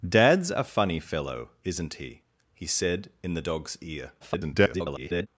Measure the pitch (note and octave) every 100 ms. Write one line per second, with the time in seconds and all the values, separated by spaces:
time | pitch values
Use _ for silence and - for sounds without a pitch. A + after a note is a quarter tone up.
0 | F2+ A2 B2 F#3 F3 - B2 - G2 E2
1 | - D#2+ C#2 B1 A#1 _ F#2 F2+ D#2 -
2 | C2+ A#1 _ _ _ _ F2 - F#2 F2+
3 | - _ F2+ E2 D#2+ D#2+ D2+ - E2 D2+
4 | B1+ _ - F#2 D#2+ C#2+ G2 - D#2+ C#2
5 | - F2 -